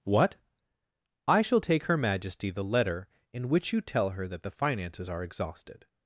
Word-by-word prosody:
"What?" - - +4 0.9
"I 215 - +8
shall 230 +1 +4
take 165 -7 +2
her 170 -1 +3
majesty 95 -5 -1
the 100 +1 -5
letter 100 -4 +1 0.2
in 125 0 -5
which 170 - +2
you 225 -1 +2
tell 95 - 0
her 95 -1 -6
that 90 -3 -10
the 100 - -5
finances 90 - -3
are 85 0 -5
exhausted." 90 - -9
100 Hz, 180 wpm, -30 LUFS, 90-155 Hz, 0.9 s, I